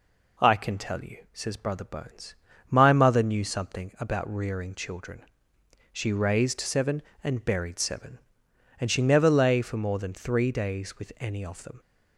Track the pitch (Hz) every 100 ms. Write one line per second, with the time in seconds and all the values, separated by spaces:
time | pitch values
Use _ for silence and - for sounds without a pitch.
0 | _ _ _ _ 123 104 - 101 - 85
1 | 85 - - - 113 104 110 95 98 82
2 | 82 - - - _ - _ 127 139 143
3 | 131 117 110 107 101 - 95 95 92 -
4 | 113 104 87 104 101 95 92 95 - 90
5 | - 92 - _ _ _ _ _ _ -
6 | 113 101 101 107 127 - - 139 135 147
7 | - _ 151 123 - 95 87 87 - -
8 | - 123 _ _ _ _ _ _ 117 -
9 | 127 147 160 143 127 123 117 117 104 101
10 | 98 92 - 120 123 120 101 98 95 -
11 | 101 - 117 101 92 87 - - _ _
12 | _